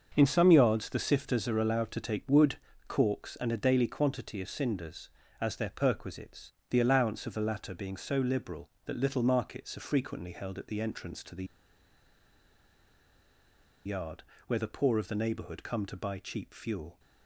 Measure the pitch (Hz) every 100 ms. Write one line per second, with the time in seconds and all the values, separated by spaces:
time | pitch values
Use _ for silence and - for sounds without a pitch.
0 | _ - 143 - 180 160 117 110 - 120
1 | - 131 - 120 123 110 110 113 113 113
2 | - 107 - 147 147 - _ - - -
3 | 110 104 - - 123 113 127 131 120 -
4 | 147 - - 101 92 - 131 98 82 -
5 | - _ _ - 113 - 104 - 135 117
6 | - - - - - _ _ 123 120 135
7 | 117 107 110 104 107 107 - 90 98 95
8 | - 139 127 131 - 78 73 _ - -
9 | 135 139 120 127 - - - - - 143
10 | 131 - 90 - 95 98 - 104 113 -
11 | 85 73 - 87 95 _ _ _ _ _
12 | _ _ _ _ _ _ _ _ _ _
13 | _ _ _ _ _ _ _ _ 101 98
14 | 80 80 - - - 117 113 - 139 110
15 | 101 104 113 107 85 82 - 113 98 95
16 | 101 98 - 113 - - - 98 78 -
17 | _ _